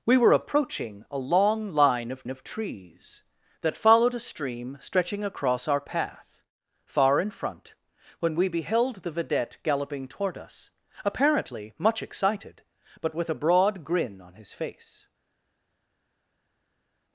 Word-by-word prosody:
We 250 Hz, +3 st, +6 dB
were 240 Hz, -, +7 dB
approaching 115 Hz, -, +1 dB
a 140 Hz, -, -4 dB
long 200 Hz, +7 st, +2 dB
line 125 Hz, -5 st, +4 dB
of 130 Hz, 0 st, -8 dB
of 130 Hz, 0 st, -8 dB
trees, 95 Hz, -, -5 dB, 0.4 s
that 160 Hz, -, -1 dB
followed 230 Hz, +2 st, +7 dB
a 240 Hz, -, -3 dB
stream 130 Hz, -, -2 dB
stretching 190 Hz, +3 st, +1 dB
across 125 Hz, -10 st, 0 dB
our 145 Hz, -1 st, +2 dB
path, 140 Hz, -, -6 dB, 0.4 s
far 135 Hz, +3 st, +4 dB
in 210 Hz, +3 st, -4 dB
front, -, -, -8 dB, 0.5 s
when 165 Hz, -2 st, 0 dB
we 185 Hz, +2 st, +2 dB
beheld 225 Hz, +8 st, 0 dB
the 175 Hz, -2 st, -6 dB
vedette 150 Hz, -6 st, -2 dB
galloping 140 Hz, -3 st, -2 dB
toward 195 Hz, +5 st, -4 dB
us, -, -, -6 dB, 0.3 s
apparently 205 Hz, -, +1 dB
much 220 Hz, +1 st, +2 dB
excited, 200 Hz, +2 st, 0 dB, 0.4 s
but 160 Hz, -1 st, -3 dB
with 170 Hz, -1 st, -3 dB
a 160 Hz, -, 0 dB
broad 180 Hz, +1 st, +3 dB
grin 155 Hz, -, -1 dB
on 90 Hz, 0 st, -19 dB
his 110 Hz, 0 st, -3 dB
face. -, -, -7 dB
165 Hz, 135 wpm, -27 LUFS, 130-205 Hz, 0.5 s, were